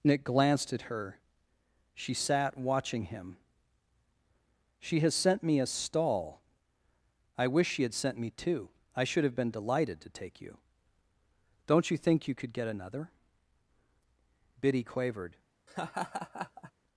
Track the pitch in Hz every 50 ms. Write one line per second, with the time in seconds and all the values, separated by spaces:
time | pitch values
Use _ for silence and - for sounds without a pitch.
0 | - 147 143 139 139 - 123 135 139 143 147 139 - - 131 113 - - 120 110
1 | 104 95 - _ _ _ _ _ _ _ _ _ _ _ _ _ _ _ _ -
2 | - - 127 - - - 143 139 139 135 - 131 127 127 135 135 - - - 117
3 | 101 85 110 104 90 92 92 _ _ _ _ _ _ _ _ _ _ _ _ _
4 | _ _ _ _ _ _ _ _ _ _ _ _ _ _ _ _ - - 170 156
5 | 156 165 - - - 190 175 - - 165 151 139 127 120 - - - - - 156
6 | 165 151 113 95 82 78 - - _ _ _ _ _ _ _ _ _ _ _ _
7 | _ _ _ _ _ _ _ - 123 127 131 165 180 - - - 131 117 - -
8 | - 135 123 117 117 110 _ - - 170 175 127 95 - _ _ _ _ _ 123
9 | 131 - - 175 147 139 120 131 123 117 107 110 101 113 127 156 160 135 85 78
10 | - - _ - 95 - _ - - - - _ _ _ _ _ _ _ _ _
11 | _ _ _ _ _ _ _ _ _ _ _ _ _ - 151 170 165 - 170 147
12 | - 175 165 151 - - 127 - - 117 113 123 117 110 107 101 92 92 117 139
13 | 160 - _ _ _ _ _ _ _ _ _ _ _ _ _ _ _ _ _ _
14 | _ _ _ _ _ _ _ _ _ _ _ - - 139 131 127 117 - - 131
15 | 127 127 110 104 90 90 - _ _ _ _ _ _ - - - 165 170 - -
16 | 202 - - - 175 - - - 185 - _ - - 170 _ _ _ _ _